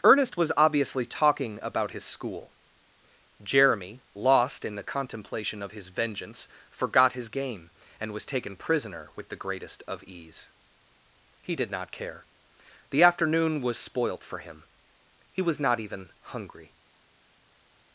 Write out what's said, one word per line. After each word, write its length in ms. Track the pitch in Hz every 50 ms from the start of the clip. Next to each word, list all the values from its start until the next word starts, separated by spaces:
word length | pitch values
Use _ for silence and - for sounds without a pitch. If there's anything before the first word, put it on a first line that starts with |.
| -
Ernest 320 | 208 269 277 269 - -
was 160 | 175 165 147 -
obviously 480 | - 151 156 151 143 135 - - 135 120
talking 540 | - - - 151 147 143 - 135 113 104 101
about 300 | - 113 101 113 107 101
his 160 | - 104 -
school. 480 | - - - - 113 95 87 - - _ _ _ _ _ _ _ _ _ _ _ _ _ _ _ _ _ _
Jeremy, 580 | 107 - 135 135 139 135 117 101 92 92 113 131 _ _ _
lost 500 | 101 110 127 135 123 123 131 - - -
in 120 | 110 104
the 60 | 101
contemplation 760 | 95 - - 139 135 120 - 113 98 - 127 113 107 - - 104
of 120 | 101 95
his 180 | 101 107 92 92
vengeance, 580 | 92 123 117 117 104 - 90 98 117 - - - - - - -
forgot 440 | - - 131 113 - 131 131 123 -
his 160 | 131 120 110
game, 420 | - 135 139 135 113 90 82 - _ - - - - -
and 140 | 107 110 104
was 120 | 107 -
taken 320 | - 139 127 - - 98
prisoner 520 | - - - 160 151 113 107 87 82 78 80 -
with 140 | - 101 _
the 140 | 104 90 -
greatest 400 | 95 95 92 87 82 - - -
of 160 | - 98 92 -
ease. 480 | 92 92 87 82 82 80 - - - _ _ _ _ _ _ _ _ _ _ _ _ _ _ _ _ _ _
He 140 | - - 175
did 160 | 135 123 98
not 200 | 101 92 92 -
care. 360 | - - 107 87 82 78 - _ _ _ _ _ _ - - - - - - _
The 120 | - 143 170
afternoon 580 | 175 170 - 170 156 156 165 165 160 156 147
was 180 | 123 120 117 -
spoilt 440 | - - - 127 120 107 92 - -
for 160 | - 95 87
him. 260 | 82 87 78 78 - _ _ _ _ _ _ _ _ _ _ _ _ _
He 100 | _ -
was 180 | 180 165 151 139
not 200 | 147 127 120 113
even 320 | 110 98 104 95 95 85 - _
hungry. 560 | - - - 120 101 90 - 82 80 - _ _ _ _ _ _ _ _ _ _ _ _ _ _ _ _ _ _ _ _ _ _ _ _